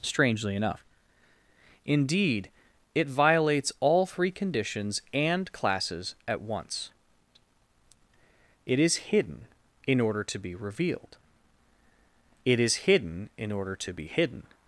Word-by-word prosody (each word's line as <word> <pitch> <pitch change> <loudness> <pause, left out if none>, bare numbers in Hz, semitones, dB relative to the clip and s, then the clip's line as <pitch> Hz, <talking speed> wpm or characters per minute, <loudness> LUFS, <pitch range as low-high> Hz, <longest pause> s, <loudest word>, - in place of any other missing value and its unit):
Strangely 115 -6 +2
enough, 105 +1 -2 1.0
indeed, 145 - +2 0.5
it 160 0 +3
violates 150 +1 +4
all 170 +7 +5
three 185 0 -1
conditions 110 - -3
and 170 +6 +1
classes 95 -1 -2
at - - -2
once. - - -6 1.8
It 130 +2 +1
is 165 +2 +6
hidden 210 - -1 0.5
in 130 -2 +4
order 110 -2 0
to 100 - -6
be 90 -2 -10
revealed: 105 - -5 1.3
it 125 -1 +5
is 115 -2 +5
hidden 105 - +2
in 110 -2 -6
order 95 -1 -5
to 95 -1 -7
be 80 -3 -11
hidden. 80 +1 -1
125 Hz, 115 wpm, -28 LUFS, 100-160 Hz, 1.8 s, is